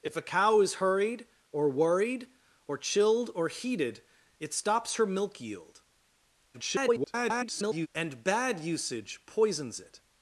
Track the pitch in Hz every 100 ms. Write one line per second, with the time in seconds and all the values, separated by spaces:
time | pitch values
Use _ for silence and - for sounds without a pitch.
0 | 151 160 - 175 208 214 190 - 190 190
1 | 214 233 - _ _ 147 147 131 165 180
2 | 226 254 247 _ _ _ - 139 - 202
3 | 214 226 226 170 165 - 254 233 123 107
4 | _ _ _ _ 151 - 208 220 226 -
5 | 214 185 202 - 117 95 80 - _ _
6 | _ _ _ _ _ 120 - 262 262 233
7 | - 233 233 233 247 - 208 165 160 160
8 | 165 123 185 214 254 202 160 156 - 120
9 | 98 - - - 220 151 127 98 92 -
10 | _ _